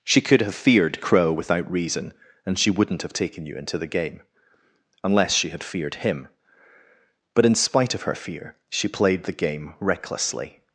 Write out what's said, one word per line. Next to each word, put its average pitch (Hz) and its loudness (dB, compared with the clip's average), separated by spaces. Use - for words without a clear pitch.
She - 4
could 123 4
have 101 -2
feared 92 4
Crow 87 4
without 85 -2
reason 85 -4
and 95 -2
she - 2
wouldn't 95 0
have 82 -10
taken 85 -6
you 73 -10
into 73 -6
the 82 -4
game, 82 -4
unless 98 2
she - -2
had 78 -10
feared 76 -6
him. 76 -4
But 117 6
in 117 6
spite 127 0
of 107 -6
her - -2
fear, 76 -12
she - -4
played 95 2
the 95 -6
game 76 -4
recklessly. - -4